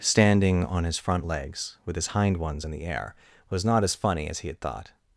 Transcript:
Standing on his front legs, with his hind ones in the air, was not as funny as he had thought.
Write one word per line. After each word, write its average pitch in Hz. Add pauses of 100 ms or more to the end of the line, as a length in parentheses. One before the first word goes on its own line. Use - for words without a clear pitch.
Standing 98
on 90
his 82
front 87
legs, 80
with 87
his 87
hind 101
ones 76
in 78
the 78
air, 58 (340)
was 92
not 113
as 95
funny 80
as 80
he 87
had 67
thought. - (240)